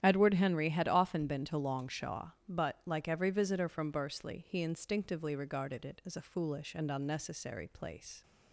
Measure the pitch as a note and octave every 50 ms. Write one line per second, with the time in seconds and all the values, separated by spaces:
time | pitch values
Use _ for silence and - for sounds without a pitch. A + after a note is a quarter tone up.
0 | - F#3+ F#3+ F#3+ G#3 G#3 G3+ F3 G3 F#3+ F3 D#3 D#3 D#3+ D3+ F3 D#3+ C#3 - F3+
1 | F#3 - - E3 D3+ C#3+ D3 C3+ C#3+ - E3 D3+ C#3 C3+ C3 C3 B2+ C3 - -
2 | C#3 B2+ F#2 E2+ - E3 - _ _ - F3+ E3+ D#3+ C#3+ - - _ F3+ D#3+ D#3
3 | - E3+ D#3+ D#3+ F#3 G3 F#3+ G#3 G3+ F#3 G3 F3+ F3+ E3+ - - D#3 D3+ D3 D3+
4 | C#3 D3 - - - D#3 - - E3+ - - F3+ E3 D#3+ E3 - - - G#3 G#3
5 | G3 - F3+ D#3 D#3+ D3+ D3 C#3 C#3+ C#3 - C#3 C3+ C#3 C3 A2+ - C#3 - -
6 | _ F#3 - E3+ - - - F#3 E3+ D#3 C#3+ D3 D3+ - - E3 D#3 D3 C#3 C#3
7 | C#3 C#3 D3+ D3+ - - C#3 - - B2+ - - D#2 - _ - - E2+ D#2 D#2
8 | - - - - _ _ _ _ _ _